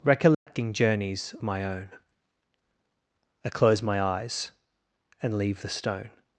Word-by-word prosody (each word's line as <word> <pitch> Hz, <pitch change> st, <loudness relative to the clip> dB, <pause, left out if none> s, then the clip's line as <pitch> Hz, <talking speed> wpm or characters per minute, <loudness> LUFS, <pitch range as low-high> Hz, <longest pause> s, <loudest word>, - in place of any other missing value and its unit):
Recollecting 140 Hz, -6 st, +4 dB
journeys 100 Hz, -3 st, +1 dB
my 95 Hz, -3 st, -3 dB
own, 95 Hz, 0 st, -6 dB, 1.6 s
I -, -, -1 dB
close 110 Hz, -1 st, +5 dB
my 105 Hz, -3 st, 0 dB
eyes 95 Hz, +4 st, -2 dB, 0.7 s
and 115 Hz, -5 st, -1 dB
leave 100 Hz, -1 st, -2 dB
the -, -, -8 dB
stone. -, -, -4 dB
105 Hz, 115 wpm, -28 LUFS, 95-115 Hz, 1.6 s, close